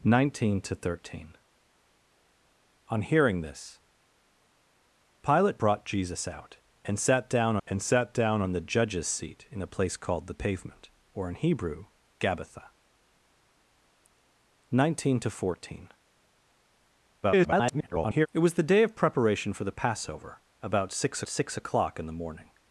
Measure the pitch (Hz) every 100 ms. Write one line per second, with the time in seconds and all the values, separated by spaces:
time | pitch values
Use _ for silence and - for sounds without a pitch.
0 | 104 120 143 - 110 98 - 92 90 85
1 | - 82 80 - _ _ _ _ _ _
2 | _ _ _ _ _ _ _ _ _ 110
3 | 95 156 135 92 78 69 - - _ _
4 | _ _ _ _ _ _ _ _ _ _
5 | _ _ - 151 196 - 107 101 - 101
6 | 90 85 - 78 - - _ _ - 104
7 | - 127 - 120 113 107 - 98 - 123
8 | 120 - 113 107 95 90 85 117 113 92
9 | 76 - - - - 98 85 - 92 -
10 | - 85 87 - 104 92 - - - _
11 | _ - 90 90 160 139 90 76 98 _
12 | _ _ 101 82 82 - - _ _ _
13 | _ _ _ _ _ _ _ _ _ _
14 | _ _ _ _ _ _ _ 123 151 151
15 | 143 123 117 - 92 85 - 78 87 -
16 | _ _ _ _ _ _ _ _ _ _
17 | _ _ - 196 165 175 208 156 - 82
18 | 107 156 156 160 170 170 147 202 220 -
19 | 165 - 113 101 104 95 98 - 127 107
20 | - 76 - - _ _ 110 104 95 -
21 | - - - - - - - 120 82 -
22 | 80 82 82 80 - _ _